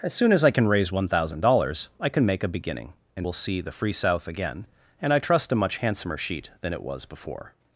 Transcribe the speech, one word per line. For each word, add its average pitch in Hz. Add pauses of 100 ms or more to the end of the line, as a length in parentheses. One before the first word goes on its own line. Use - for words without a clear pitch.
As 175
soon 233
as 156
I 151
can 120
raise 101
one 95
thousand 80
dollars, 92 (100)
I 151
can 135
make 95
a 104
beginning, 80 (220)
and 90
will 87
see 92
The -
Free 107
South 87
again, 85 (340)
and 147
I 147
trust 160
a 110
much 95
handsomer 95
sheet - (100)
than 85
it 73
was 65
before." - (220)